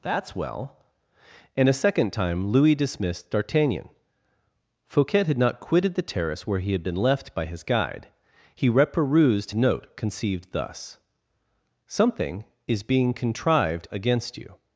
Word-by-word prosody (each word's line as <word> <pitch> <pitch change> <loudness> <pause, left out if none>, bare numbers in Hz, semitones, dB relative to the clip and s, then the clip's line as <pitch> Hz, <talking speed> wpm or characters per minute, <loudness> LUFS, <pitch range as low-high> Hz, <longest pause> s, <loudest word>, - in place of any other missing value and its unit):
"That's - - -4
well!" - - -7 0.8
And 135 0 +5
a - - +5
second 135 - +2
time 90 -2 -2
Louis 140 +8 +6
dismissed 90 -11 -4
D'Artagnan. 120 - 0 1.0
Fouquet 145 +8 +3
had 150 -7 0
not 125 -1 +2
quitted 180 +2 +2
the 180 - -1
terrace 80 - -5
where 100 -2 0
he 100 +2 -3
had 95 -3 -1
been 90 0 -4
left 135 +7 0
by 80 - -3
his 80 0 -10
guide. - - -2 0.5
He 130 - +1
reperused 140 -5 +3
note, 125 +3 0
conceived 95 -4 -4
thus: - - -7 0.9
"Something 205 - 0 0.2
is 110 -4 -1
being 125 +1 +2
contrived 120 - 0
against 120 +4 -1
you. - - -15
120 Hz, 140 wpm, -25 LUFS, 95-145 Hz, 1.0 s, Louis